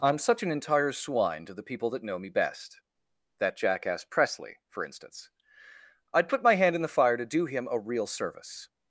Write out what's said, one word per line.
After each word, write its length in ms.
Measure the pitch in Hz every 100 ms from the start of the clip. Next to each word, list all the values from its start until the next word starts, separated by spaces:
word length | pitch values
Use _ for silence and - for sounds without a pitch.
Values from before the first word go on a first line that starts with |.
I'm 140 | 139 151
such 240 | - 226
an 100 | 185
entire 400 | 147 151 147 143
swine 520 | 127 - 127 95 80
to 80 | 85
the 80 | 95
people 300 | - 123 117
that 120 | 120
know 140 | 107 92
me 120 | 95
best 520 | 104 78 - - - _ _ _ _ _ _
that 180 | 95
jackass, 500 | - 101 92 95 87
Presley, 520 | - - 143 - - - _
for 140 | -
instance. 460 | 76 - - - - _ _ - - - - _ _
I'd 160 | 170 180
put 140 | 269
my 120 | 233
hand 200 | 190 185
in 60 | 170
the 60 | 160
fire 300 | - 123 120
to 80 |
do 200 | 117 156
him 220 | 165 131 123
a 80 | 120
real 260 | 107 120 101
service. 600 | - 92 - - - - _ _